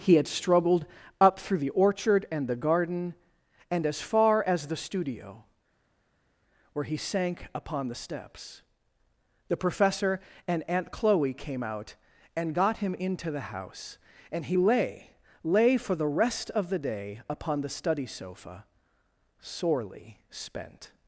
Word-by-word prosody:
He 180 - +8
had 150 - +5
struggled 175 -2 +4 0.3
up 190 0 +9
through 190 -1 -1
the 140 - -1
orchard 200 +3 +4
and 150 -5 -2
the 125 - -1
garden, 175 +5 0 0.6
and 175 -2 0
as 150 0 -1
far 220 -1 +5
as 175 -5 +1
the 160 +2 -4
studio, 160 - -6 1.3
where 145 - -2
he 155 +1 -4
sank 180 -1 -2
upon 140 -5 -5
the 120 - -7
steps. - - -11 0.9
The - - +2
professor 195 +1 +2 0.3
and 170 -3 0
aunt 180 +1 -2
Chloe 175 -12 +2
came 135 -1 -7
out 110 -2 -7 0.4
and 165 -1 -2
got 200 +6 +3
him 195 -4 -2
into 185 -2 -4
the 145 -4 -6
house; - - -10 0.3
and 170 0 -4
he 185 - +1
lay 210 +7 +2 0.3
lay 220 +10 +5
for 235 -6 -2
the 155 -3 -1
rest 220 +11 0
of 205 -5 -1
the 190 -1 -1
day 100 -2 -6
upon 150 0 -3
the 140 - -5
study 155 -2 -2
sofa, 95 -6 -13 0.7
sorely - - -4
spent. - - -11
175 Hz, 145 wpm, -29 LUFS, 150-190 Hz, 1.3 s, up